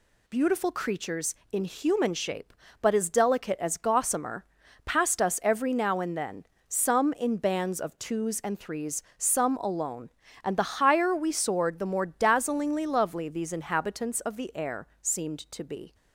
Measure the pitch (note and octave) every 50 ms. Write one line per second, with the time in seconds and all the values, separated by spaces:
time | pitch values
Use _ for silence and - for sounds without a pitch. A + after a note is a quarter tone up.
0 | _ _ _ _ _ _ - B3 C#4+ F4 F#4+ - - F4+ F4 - - B3 G3+ F3
1 | - - E3 E3 D#3 - - _ _ _ - G3 G3 F3+ - - - D#4 F#4+ G#4+
2 | D4+ G#3 E3+ - - - - - - _ _ _ - - - _ - G#3+ G3+ G#3
3 | F#3 E3+ - A#3 A3+ A#3+ C4 B3 - G#3+ F#3+ - - E3 - - - A3+ A3 B3
4 | B3+ - - D#3+ D3 A#2+ A2+ - - _ _ _ _ - - - _ - - D4+
5 | F4 - - - G#3 F3+ - - - G#3 A3 A3 C4 B3+ B3+ A#3+ G#3+ G3+ F#3+ F#3
6 | F3+ F3 E3+ D#3+ D3 A2+ G2 - - _ _ _ _ _ - - - C4 A#3+ B3+
7 | C#4 D4+ - - A#3+ A#3+ A3+ F#3+ - G3 F#3 F#3 F#3 F#3 F#3 E3+ - D#3 _ _
8 | - - A#3 A3 A3 A3 A3 - - G#3 G#3 - - - D#3+ D3+ D3+ D3+ D3 -
9 | _ _ _ _ - - - C4 B3 B3+ C4+ - - G3+ F3+ E3 D#3 C#3 A#2+ A#2+
10 | A#2+ - _ _ _ - - - - F#3+ F#3+ G3 G3 - - - C#4 C4+ D4 E4
11 | F4 F#4 F#4 D#4+ D4+ D#4+ D4+ - - - F#3+ F3+ E3+ E3+ E3+ E3+ G3 F#3+ F#3+ F#3+
12 | F#3+ F3 - _ A3+ A3 A3+ C4 B3 - D4 C#4+ D4 D4 D4+ D4+ D#4 D#4 C#4 B3
13 | A3 F3 E3+ E3+ E3 D#3 D3+ E3 E3 D#3+ F3 E3 D#3 - F3 D#3+ D#3+ G#3 G3+ -
14 | A#3+ A#3 A#3 - - A#3 G#3+ A3 C4 - - D#3 D#3 C#3 A#2+ G2+ - _ _ _
15 | - - - F3+ D#3+ D#3 D#3 D3 - _ - - D3+ C#3+ D3 C3 - - _ _
16 | _ _